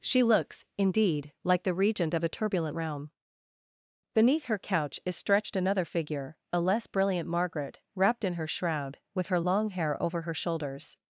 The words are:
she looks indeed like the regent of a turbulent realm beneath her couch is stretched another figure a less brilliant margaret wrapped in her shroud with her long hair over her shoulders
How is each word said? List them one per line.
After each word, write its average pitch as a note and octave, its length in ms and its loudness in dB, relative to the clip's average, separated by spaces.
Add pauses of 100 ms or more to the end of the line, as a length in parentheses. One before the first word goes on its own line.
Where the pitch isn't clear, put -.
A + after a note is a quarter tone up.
she B3 200 4
looks A3+ 420 0 (140)
indeed F#3 520 2 (120)
like F3+ 200 2
the F3+ 120 0
regent F#3 400 2
of E3 80 0
a E3 60 0
turbulent F3 460 -2
realm D#3 380 -6 (1040)
beneath B3 300 4
her A3 120 -2
couch D#3 480 -4
is F3+ 120 -2
stretched - 400 0
another F#3 280 0
figure D3 540 -4 (160)
a F3 60 0
less F#3+ 260 0
brilliant F#3+ 420 0
margaret E3 540 -4 (140)
wrapped G3+ 300 2
in F3+ 80 0
her E3 140 -2
shroud D3 520 -4 (140)
with F3+ 140 -2
her F3+ 120 2
long G3 300 2
hair E3 340 -2
over E3+ 200 -2
her E3 100 -4
shoulders D#3 640 -4 (220)